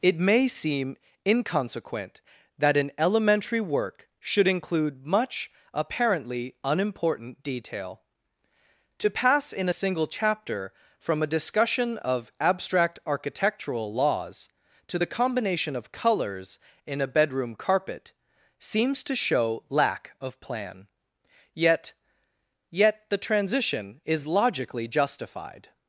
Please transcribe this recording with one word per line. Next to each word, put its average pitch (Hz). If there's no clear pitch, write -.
It 180
may 220
seem 139
inconsequent 127
that 147
an 143
elementary 208
work 139
should -
include 156
much 202
apparently 131
unimportant 160
detail. 113
To 208
pass 262
in 185
a 180
single 180
chapter 151
from 156
a 151
discussion 226
of 127
abstract 175
architectural 135
laws 107
to -
the 170
combination 220
of -
colors 110
in 143
a 139
bedroom 131
carpet -
seems 254
to 269
show 117
lack 131
of 131
plan; 95
yet 160
yet 208
the 202
transition 190
is 156
logically 151
justified. 120